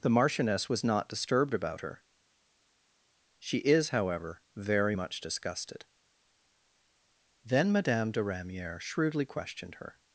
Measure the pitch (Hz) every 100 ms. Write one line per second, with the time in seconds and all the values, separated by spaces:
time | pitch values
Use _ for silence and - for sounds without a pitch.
0 | 123 117 139 - 117 101 - 120 117 104
1 | - 107 - 127 143 110 82 80 85 -
2 | _ _ _ _ _ _ _ _ _ _
3 | _ _ _ _ - 127 139 160 151 120
4 | 95 85 82 82 _ - 101 104 104 101
5 | 87 - 82 - 90 90 - - - _
6 | _ _ _ _ _ _ _ _ _ _
7 | _ _ _ _ 113 131 190 202 175 113
8 | 110 110 101 90 90 92 87 87 - -
9 | 156 151 135 - - - - - - -
10 | _